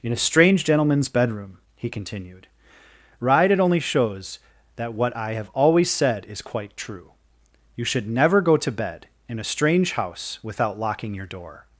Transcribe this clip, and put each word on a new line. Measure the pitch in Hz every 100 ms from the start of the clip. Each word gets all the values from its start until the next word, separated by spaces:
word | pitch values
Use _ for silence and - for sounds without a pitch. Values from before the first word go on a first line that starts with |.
In | 117
a | 117
strange | - 160 175 190
gentleman's | 151 151 147 147 131
bedroom!" | 123 120 107 98 92 _
he | _ 117
continued." | 110 92 104 90 92 - _ _ - - _ _ _
ride | 123 143 190
It | 196
only | 180 170
shows | - 147 113 95 95 - _ _ _ -
that | 117
what | 110 120
I | 113 110
have | 110 101
always | 131 147 170 175
said | - 139 107 -
is | 107
quite | - 117 104 -
true. | - 95 - _ _ _ _ _ _
You | -
should | 117 131 107
never | 117 156 196
go | 170 151
to | -
bed | 110 98 82 - _ -
in | 113
a |
strange | 107 - 151 175 175
house | - 92 87 - -
without | 110 104 113 101
locking | 110 104 110
your | 101 95
door." | 95 85 71 _